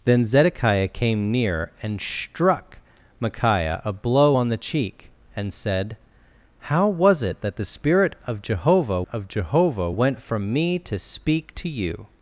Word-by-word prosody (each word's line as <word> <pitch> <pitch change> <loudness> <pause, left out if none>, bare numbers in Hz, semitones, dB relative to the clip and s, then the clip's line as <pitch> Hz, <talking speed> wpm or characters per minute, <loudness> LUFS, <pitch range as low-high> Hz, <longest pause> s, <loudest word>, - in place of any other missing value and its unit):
Then 120 0 +5
Zedekiah 115 - +4
came 110 -1 -1
near 95 -10 -1
and 105 -3 -5
struck - - -1 0.4
Micaiah 80 0 0
a 105 - -2
blow 135 +8 +4
on 125 -2 +2
the 115 - -1
cheek 130 -5 -5 0.2
and 100 -1 -5
said, 105 +1 -3 0.6
"How 170 +8 +2
was 195 -4 +4
it - - -4
that 100 -4 -5
the 105 - -4
spirit 165 - +2
of 115 -4 -6
Jehovah 110 - +2
of 110 -4 -7
Jehovah 105 - +1
went 120 +5 0
from 110 -3 -4
me 170 +5 +1
to 110 - -6
speak 155 - -3
to 180 - -6
you?" 105 - -6
115 Hz, 150 wpm, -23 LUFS, 100-150 Hz, 0.6 s, Then